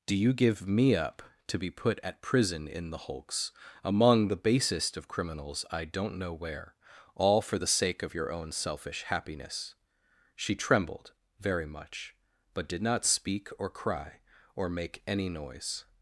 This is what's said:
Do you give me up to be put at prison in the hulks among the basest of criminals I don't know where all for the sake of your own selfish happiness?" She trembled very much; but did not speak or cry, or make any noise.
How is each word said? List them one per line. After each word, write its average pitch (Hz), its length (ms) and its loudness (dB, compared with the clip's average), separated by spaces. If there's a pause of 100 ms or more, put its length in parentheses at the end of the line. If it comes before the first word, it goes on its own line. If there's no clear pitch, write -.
Do 101 100 0
you 110 180 4
give 117 340 4
me 113 280 6
up 78 260 -2 (260)
to - 120 -4
be 90 100 -2
put - 320 0
at - 200 -8
prison 87 460 2
in 85 220 -6
the 78 80 -6
hulks - 540 -8 (320)
among 107 440 8
the 98 80 2
basest 110 640 2
of - 100 -10
criminals 78 640 -6
I 82 140 -4
don't 95 320 -6
know 87 160 -6
where 80 420 -10 (400)
all 101 260 6
for 98 180 -2
the 87 80 -2
sake - 360 2
of 82 120 -6
your 82 180 -2
own 82 200 -6
selfish - 520 -6
happiness?" - 680 -6 (600)
She - 180 -2
trembled - 580 0 (280)
very 90 260 -2
much; - 480 -12 (400)
but 92 140 -4
did 104 140 -4
not 117 220 0
speak - 440 -2 (100)
or 98 120 -4
cry, 76 500 -6 (340)
or 90 160 -2
make 85 360 -6
any 98 220 0
noise. 76 560 -8 (180)